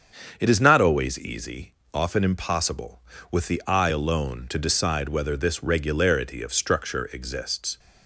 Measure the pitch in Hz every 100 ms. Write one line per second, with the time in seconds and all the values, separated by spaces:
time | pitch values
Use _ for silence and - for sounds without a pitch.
0 | _ - - - 113 104 139 151 92 71
1 | 65 - - 57 62 62 - _ _ -
2 | 85 107 95 92 - 85 - 67 60 -
3 | - - - 87 - 85 - 95 87 76
4 | 78 82 69 60 64 - 78 - 95 78
5 | 69 76 71 71 85 80 73 82 76 76
6 | 92 73 60 64 58 - - 90 - -
7 | - 65 60 71 - - - - - _